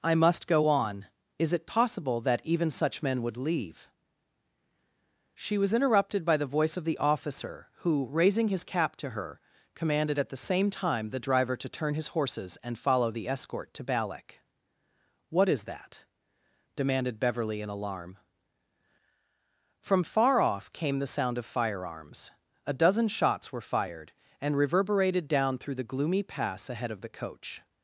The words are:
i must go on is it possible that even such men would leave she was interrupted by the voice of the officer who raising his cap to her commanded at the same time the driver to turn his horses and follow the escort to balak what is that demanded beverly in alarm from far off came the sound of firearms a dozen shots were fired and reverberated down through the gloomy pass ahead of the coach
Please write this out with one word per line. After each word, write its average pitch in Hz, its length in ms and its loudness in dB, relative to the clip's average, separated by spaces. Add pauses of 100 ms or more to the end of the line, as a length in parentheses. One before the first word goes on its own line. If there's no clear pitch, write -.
i 165 120 4
must 165 320 4
go 156 200 4
on 110 380 0 (320)
is 160 140 0
it 170 140 -2
possible 151 560 0
that 120 220 2
even 160 260 0
such - 320 -2
men 131 200 0
would 117 140 -2
leave 131 520 -6 (1500)
she - 240 -2
was 196 160 2
interrupted 214 500 2
by 156 140 4
the 143 80 0
voice 151 320 0
of 156 80 -4
the 160 100 0
officer 139 720 -2 (120)
who 147 260 0
raising 185 420 2
his 190 160 -2
cap 170 320 -2
to 135 140 -8
her 92 320 -8 (320)
commanded 151 440 0
at 139 120 -2
the 139 80 -8
same 190 320 0
time 117 400 -2
the 127 100 -4
driver 127 380 2
to - 100 -8
turn 147 280 -2
his 156 120 -4
horses 120 540 -4
and 120 160 -6
follow 127 320 2
the 107 180 -6
escort 123 460 -6
to 135 100 -10
balak 113 560 -4 (880)
what 185 220 2
is 123 140 0
that - 420 -14 (680)
demanded 131 440 0
beverly 113 400 0
in 104 80 -6
alarm 98 480 -6 (1700)
from 185 200 2
far 240 380 4
off 107 320 0
came 139 280 -2
the 139 60 -2
sound 127 300 -2
of 120 80 -4
firearms 90 840 -4 (360)
a 143 60 -2
dozen 196 360 4
shots 127 440 0
were 123 80 -6
fired 87 540 -4 (260)
and 147 160 0
reverberated 180 720 2
down 135 300 2
through - 160 -6
the 123 100 -4
gloomy 151 380 0
pass 107 480 -4
ahead 113 200 -6
of 101 120 -8
the 113 80 -10
coach - 520 -10 (220)